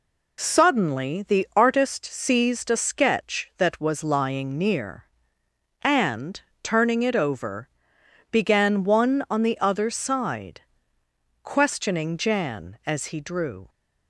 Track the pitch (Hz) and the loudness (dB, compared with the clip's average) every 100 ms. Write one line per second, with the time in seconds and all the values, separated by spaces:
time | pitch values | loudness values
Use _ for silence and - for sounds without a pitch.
0 | _ _ _ - - - 339 254 170 131 | _ _ _ -10 0 6 6 4 0 0
1 | 131 175 208 196 - 202 247 277 277 - | -4 -6 0 0 2 4 6 4 0 -4
2 | - - - 247 240 240 - 233 - - | -12 -8 0 2 2 -2 -2 -2 -2 0
3 | 262 131 - - - _ 175 - 151 151 | 0 0 -4 -10 -10 _ 0 0 -4 -2
4 | 156 143 135 135 135 139 202 170 101 - | 0 0 0 -4 -6 -2 -2 -2 -4 -12
5 | _ _ _ _ _ _ _ _ 269 285 | _ _ _ _ _ _ _ _ 0 2
6 | 170 110 147 - _ _ - 220 233 233 | 0 -2 -8 -12 _ _ -2 0 2 0
7 | 247 247 147 131 110 101 123 _ _ _ | 0 0 0 -2 -6 -8 -14 _ _ _
8 | _ _ _ 226 196 208 202 208 190 214 | _ _ _ 0 4 4 4 2 2 4
9 | 240 277 - 220 226 - 196 196 220 - | 4 0 0 0 0 0 0 0 -4 -4
10 | - 269 208 113 95 - _ _ _ _ | -4 -2 -2 -6 -10 -18 _ _ _ _
11 | _ _ _ _ - - 285 - - 175 | _ _ _ _ -4 2 2 2 -2 -2
12 | 156 165 226 214 156 107 85 107 - 151 | -4 -2 0 0 -2 -6 -12 -10 -4 -4
13 | - 160 147 175 156 95 95 _ _ _ | -4 -10 -8 -6 -6 -8 -16 _ _ _